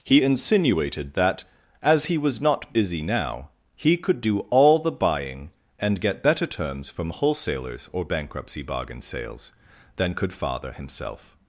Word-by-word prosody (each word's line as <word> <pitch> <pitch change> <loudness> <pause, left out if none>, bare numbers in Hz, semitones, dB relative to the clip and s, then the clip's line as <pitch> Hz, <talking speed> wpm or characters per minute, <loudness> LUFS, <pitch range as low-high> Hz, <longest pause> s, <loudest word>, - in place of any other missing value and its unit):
He 135 +2 +6
insinuated 130 - +3
that, - - +1 0.4
as 155 -1 +6
he 170 +1 0
was 145 -5 -1
not 150 -1 0
busy 95 -8 0
now, 70 -2 -3 0.3
he 165 +3 +3
could 175 -6 -1
do 110 -3 0
all 145 +5 +7
the 165 +1 -1
buying 70 - -3 0.3
and 105 -2 -1
get - - -2
better - - +3
terms 70 0 -3
from 85 -1 -6
wholesalers 85 - -3
or 90 - -3
bankruptcy 75 -2 -5
bargain - - -7
sales - - -6 0.5
than 90 -1 -1
could 95 -2 -3
Father - - -6
himself. 70 -1 -7
100 Hz, 150 wpm, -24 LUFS, -, 0.5 s, all